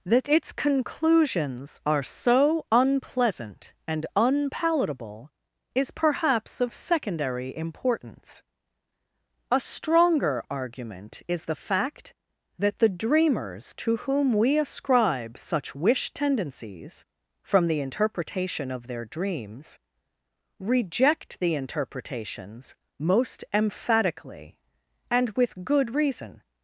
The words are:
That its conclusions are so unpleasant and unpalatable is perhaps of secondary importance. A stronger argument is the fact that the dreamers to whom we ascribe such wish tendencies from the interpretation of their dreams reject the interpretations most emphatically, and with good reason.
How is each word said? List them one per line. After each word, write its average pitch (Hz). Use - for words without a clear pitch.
That 226
its 302
conclusions 269
are 151
so 285
unpleasant 247
and 160
unpalatable 226
is 269
perhaps -
of 247
secondary 139
importance. 160
A 262
stronger 311
argument 117
is 175
the -
fact -
that 202
the 220
dreamers 190
to 226
whom 269
we 247
ascribe 180
such -
wish 180
tendencies 147
from 175
the 160
interpretation 170
of 123
their 120
dreams 143
reject 202
the 170
interpretations 123
most 185
emphatically, 196
and 247
with 233
good 254
reason. 269